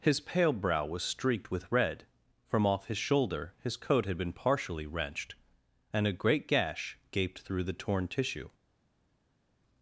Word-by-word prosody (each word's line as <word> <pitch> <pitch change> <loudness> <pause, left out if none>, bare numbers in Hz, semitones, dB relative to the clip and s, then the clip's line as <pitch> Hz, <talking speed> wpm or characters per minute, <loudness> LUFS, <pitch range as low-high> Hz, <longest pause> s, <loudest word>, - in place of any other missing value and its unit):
His 150 -2 +4
pale 170 +1 +3
brow 90 -7 +1
was 85 +4 -4
streaked 125 -7 0
with 90 0 -5
red; - - +2 0.4
from 110 -2 +3
off 100 -1 +2
his 110 - -4
shoulder 120 - +1
his 120 -2 -3
coat 125 -3 +2
had 95 -3 -2
been 85 0 -3
partially 95 - 0
wrenched, 85 +3 -4 0.6
and 105 -1 +2
a 100 - +1
great - - +2
gash - - +1
gaped 95 -2 -1
through 90 -1 -3
the 95 - -3
torn 95 -4 -1
tissue. 130 +8 -2
100 Hz, 160 wpm, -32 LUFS, 90-125 Hz, 0.6 s, His